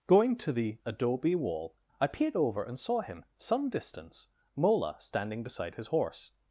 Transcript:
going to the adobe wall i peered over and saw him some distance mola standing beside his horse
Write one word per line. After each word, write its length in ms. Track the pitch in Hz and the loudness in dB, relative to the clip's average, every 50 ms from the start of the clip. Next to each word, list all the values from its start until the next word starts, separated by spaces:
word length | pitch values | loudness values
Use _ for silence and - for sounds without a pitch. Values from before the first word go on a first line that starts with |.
| _ | _
going 280 | - 180 202 226 262 240 | 8 8 8 8 6 2
to 140 | 240 - 151 | 0 -2 -2
the 280 | 127 117 113 107 107 - _ | 0 0 0 -2 -2 -4 _
adobe 500 | 117 107 - 127 120 123 127 - 165 180 | -8 -2 0 0 0 0 2 2 0 2
wall 400 | 175 135 92 82 78 80 82 _ _ _ _ _ _ | 2 0 -2 -2 -4 -6 -10 _ _ _ _ _ _
i 80 | 135 | -2
peered 300 | 156 - - 302 311 - | -2 2 0 0 0 2
over 260 | 196 151 120 104 104 | 2 2 2 2 -2
and 160 | - 117 123 - | -4 -4 -6 -8
saw 220 | - - 240 233 | -4 -2 -2 -2
him 240 | 185 - 90 82 - _ _ | -2 -6 -12 -12 -14 _ _
some 320 | _ - - 226 269 285 269 | _ -2 0 0 0 0 -2
distance 600 | - - - - - - 80 - - - - _ _ _ _ _ _ | -4 -4 -6 -6 -12 -12 -14 -12 -14 -14 -14 _ _ _ _ _ _
mola 420 | 135 156 202 226 180 98 76 - - | 2 4 4 4 4 0 -2 -4 -8
standing 440 | - - - 104 101 107 107 117 | -12 -4 -4 -4 -2 -2 -4 -6
beside 340 | 113 - - - 90 87 87 | -6 -6 -4 -4 -6 -6 -6
his 100 | - 110 | -8 -6
horse 440 | - - 160 117 82 - - - - _ _ _ _ | -2 0 0 0 -2 -4 -10 -14 -14 _ _ _ _